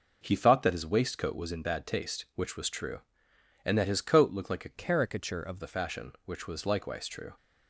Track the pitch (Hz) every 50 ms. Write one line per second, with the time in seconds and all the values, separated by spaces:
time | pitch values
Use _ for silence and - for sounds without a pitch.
0 | _ _ _ _ - - 101 95 - 120 131 135 - 92 87 85 80 78 92 113
1 | 127 - - - - 78 - - 85 82 85 82 76 87 82 78 - - - 98
2 | - - - - - _ _ - 92 - - - - - - - - 67 57 -
3 | _ _ _ _ _ _ _ _ _ _ _ _ _ - 101 107 95 98 101 -
4 | - - - 160 139 - 95 98 92 - 95 90 - - _ - - - 175 165
5 | 123 - - 101 - - 95 85 - 90 92 95 87 - - 92 87 87 - -
6 | 57 67 - _ _ - 87 - - - 85 78 - 98 104 98 - - - -
7 | - - - - - - - _ _ _ _ _ _